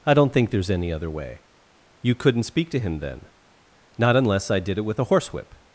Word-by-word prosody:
I 145 - +6
don't 145 -3 +5
think 120 -5 +3
there's 95 -1 -2
any 90 -3 -1
other 80 +1 -6
way." 75 -3 -10 0.6
"You 125 0 +1
couldn't 120 -2 +2
speak 165 +7 -2
to 135 - -2
him, 85 -8 -5
then?" 70 -4 -11 0.7
"Not 120 +2 +4
unless 100 -7 +2
I 95 - +2
did 100 +2 -5
it 105 - -3
with 110 0 -4
a - - +1
horsewhip." - - -1
105 Hz, 220 wpm, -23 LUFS, 85-125 Hz, 0.7 s, I